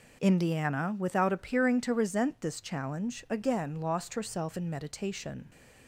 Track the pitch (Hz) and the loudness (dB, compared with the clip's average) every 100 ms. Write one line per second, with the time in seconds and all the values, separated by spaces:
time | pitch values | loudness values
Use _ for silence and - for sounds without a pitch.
0 | - - 196 180 170 160 151 135 175 208 | -20 2 4 6 4 2 0 0 -2 -2
1 | 185 185 190 190 - 247 254 247 247 233 | 0 4 4 2 0 2 4 4 2 2
2 | 208 202 262 - 160 - - 151 135 151 | 2 2 0 0 -6 -6 -6 -4 -4 -2
3 | 220 - - 220 262 233 143 160 160 165 | -4 -6 -4 -2 0 0 -2 -2 0 -2
4 | - 233 208 180 160 175 170 151 151 - | -2 -6 -4 -4 -4 -4 -4 -4 -8 -6
5 | 196 196 - 131 - - - - | -6 -6 -8 -10 -14 -20 -20 -20